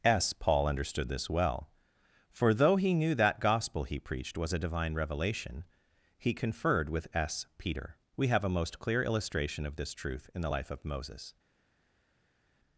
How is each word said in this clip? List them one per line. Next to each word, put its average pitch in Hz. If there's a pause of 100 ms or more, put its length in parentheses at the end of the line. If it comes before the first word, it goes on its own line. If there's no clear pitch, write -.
S. 113
Paul 73
understood 69
this 65
well, 78 (640)
for 113
though 143
he 190
knew 160
that 107
Gospel 110
he 69
preached -
was 82
a 87
Divine 82
revelation, 78 (540)
he 120
'conferred' 110
with 78
S. - (120)
Peter. 71 (180)
We 135
have 117
a 98
most 87
clear 120
illustration 95
of 73
this 73
truth 67
in 95
the 80
life 69
of 71
Moses. - (1400)